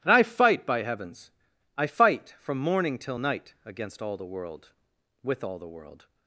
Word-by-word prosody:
And - - +4
I 245 - +10
fight, 235 +1 +4
by 120 -2 0
heavens! 105 -6 -8 0.5
I - - +1
fight - - +4
from 145 - -5
morning 165 -1 0
till 130 0 -7
night 140 +1 -4
against 110 0 -10
all 105 -2 -5
the 95 - -11
world, 90 -1 -11 0.5
with 130 0 -4
all 95 -1 -7
the 85 - -14
world. 80 -2 -18
120 Hz, 180 wpm, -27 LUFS, 95-145 Hz, 0.5 s, I